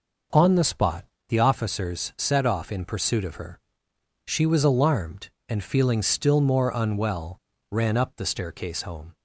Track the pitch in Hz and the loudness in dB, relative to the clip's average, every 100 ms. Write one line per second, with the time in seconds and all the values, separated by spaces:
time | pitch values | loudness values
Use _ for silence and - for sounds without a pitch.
0 | _ _ _ 151 180 180 160 - 95 85 | _ _ _ 4 6 4 2 0 -2 -2
1 | - _ _ 113 123 139 110 - 90 90 | -14 _ _ 2 4 2 -4 -4 -6 -6
2 | - - - 143 127 90 - 98 90 104 | -8 -6 0 2 2 -2 -4 -6 -6 -6
3 | - 117 95 - - - _ _ _ _ | -2 -2 -2 -8 -12 -14 _ _ _ _
4 | _ _ - - 160 160 143 127 151 127 | _ _ -8 0 2 4 4 4 2 2
5 | 82 82 - _ - 107 - 131 127 110 | -4 -10 -18 _ -6 -6 -2 0 2 0
6 | 101 - 143 147 139 131 127 117 110 101 | 0 0 2 4 4 2 0 0 -2 0
7 | 110 90 80 92 _ _ _ 107 113 110 | -2 -2 -8 -12 _ _ _ -2 0 0
8 | 131 - 95 - 87 - 90 82 - 80 | -2 -4 -6 -4 -8 -6 -8 -6 -8 -10
9 | 80 - | -12 -18